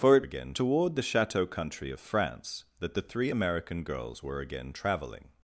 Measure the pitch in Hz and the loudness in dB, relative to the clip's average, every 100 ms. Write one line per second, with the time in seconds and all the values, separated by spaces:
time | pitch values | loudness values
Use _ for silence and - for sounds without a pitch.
0 | 131 135 - 69 65 71 127 147 175 151 | 10 8 6 -8 -8 -2 2 2 2 -2
1 | 117 113 110 98 90 - 78 - 67 65 | 2 2 2 2 0 -2 -6 -6 -8 -10
2 | - 107 80 60 - - - _ 85 101 | -2 0 0 -4 -14 -14 -16 _ -4 -4
3 | - 117 127 123 90 85 - 85 78 65 | -4 -2 0 2 2 0 -4 -6 -4 -6
4 | 58 60 69 69 67 67 64 - 101 90 | -6 -8 -6 -6 -6 -8 -8 -4 -2 -2
5 | 67 50 - _ | -4 -12 -18 _